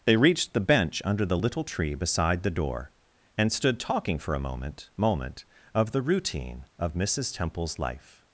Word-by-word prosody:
They 115 -1 +7
reached 165 +7 +5
the 120 - +3
bench 100 - +4
under 105 +2 +1
the 90 -1 +1
little 120 - -1
tree 80 - -3
beside 85 +1 +1
the - - +2
door, 65 -6 -4 0.4
and 110 +1 +3
stood 130 0 +2
talking - - -1
for 75 - -4
a 70 - -2
moment 70 +1 -8
moment 100 -11 -1 0.3
of 110 0 +2
the 135 - +1
routine 70 - -2
of 85 0 -3
Missus 120 +8 0
Temple's 85 -5 -4
life. - - -7
90 Hz, 180 wpm, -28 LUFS, 75-115 Hz, 0.4 s, They